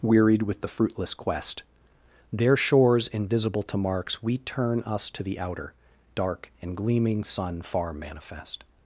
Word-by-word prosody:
wearied 110 -1 +5
with 105 -1 -5
the - - -5
fruitless - - -1
quest - - -1 0.7
Their 120 +5 +4
shores 125 -4 +5
invisible 110 -1 -1
to 105 - -5
marks, 95 -1 -2
We 115 +3 -1
turn 120 -2 -2
us 110 -3 +1
to - - -7
the 95 -1 -6
outer 90 -1 -8 0.4
Dark, - - -4
And 90 +1 -8
gleaming 110 +1 0
sun 90 -4 0
far 85 -1 -4
manifest. 75 +1 -11
105 Hz, 150 wpm, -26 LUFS, 95-115 Hz, 0.7 s, wearied